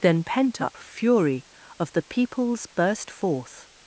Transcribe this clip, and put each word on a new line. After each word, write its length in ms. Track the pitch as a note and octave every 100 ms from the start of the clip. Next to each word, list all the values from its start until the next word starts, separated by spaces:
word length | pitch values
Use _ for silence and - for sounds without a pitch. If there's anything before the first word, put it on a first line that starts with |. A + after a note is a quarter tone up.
Then 220 | F3+ E3
pent 380 | E3 B3+ C4+ -
up 160 | - -
fury 680 | - - A3+ A#3+ D3+ C3 - - - -
of 140 | E3+
the 100 | E3+
peoples 640 | - - B3 - A#3+ A#3 -
burst 440 | - F3 G#3+ -
forth. 580 | - F#3+ C3+ B2 - - -